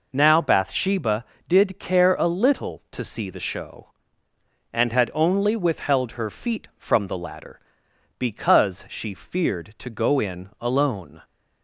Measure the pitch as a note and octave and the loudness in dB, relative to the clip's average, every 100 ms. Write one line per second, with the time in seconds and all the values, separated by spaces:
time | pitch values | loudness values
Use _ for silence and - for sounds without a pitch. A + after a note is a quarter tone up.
0 | _ C3 D3+ D#3+ D3 G2+ F#2+ - F#3+ G3 | _ 2 4 4 4 2 2 -2 0 0
1 | A#2+ G#2+ - _ _ F#3 G3 F#3 - F#3 | 0 -2 -4 _ _ 2 2 -2 0 4
2 | F3+ F3+ E3+ F3 B3 C#4 G2+ D#2+ _ - | 4 4 0 2 2 2 -4 -8 _ -8
3 | A#2 - G2 F2+ - G2+ D2+ D#2+ - _ | -6 -6 -6 -6 -6 -6 -8 -14 -20 _
4 | _ _ _ _ _ _ _ A#2 A#2+ B2 | _ _ _ _ _ _ _ -2 0 2
5 | A#2 D3+ E3 G3 G3+ A3+ F3 D#3+ - C3+ | 2 2 2 2 0 0 -2 -2 0 0
6 | B2 - A2 - A#3+ A3+ - _ - A#2 | 0 -4 -6 -6 -6 -6 -10 _ 0 2
7 | G2 F#2 E2+ D#2 D#2+ - _ _ _ _ | 2 -4 -6 -10 -14 -20 _ _ _ _
8 | _ _ B2+ - - F3 G#2 F2+ - - | _ _ -6 -2 4 4 4 -2 -14 -10
9 | A2 F#2 - F#3 D#3 F#2 E2+ - - A2+ | -8 -10 -6 -2 0 -2 -8 -12 -12 -2
10 | A#2 C#3+ G#2 F2+ F#2+ _ A#2+ C3 C#3+ G#2 | 0 2 0 -6 -12 _ -2 2 2 -2
11 | D#2 D#2+ - _ _ _ | -8 -18 -20 _ _ _